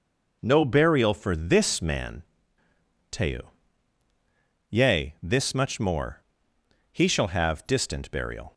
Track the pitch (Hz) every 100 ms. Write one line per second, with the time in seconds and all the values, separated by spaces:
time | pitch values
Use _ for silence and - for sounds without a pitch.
0 | _ _ _ _ 104 147 143 143 165 151
1 | 107 104 104 82 82 190 202 - 82 69
2 | 60 57 - _ _ _ _ _ _ _
3 | _ - 85 62 - _ _ _ _ _
4 | _ _ _ _ _ _ _ 104 131 87
5 | 69 - 85 127 - 131 135 - 101 78
6 | 62 - _ _ _ _ _ _ _ -
7 | 180 - 104 92 82 80 - 131 - 71
8 | 67 71 60 57 64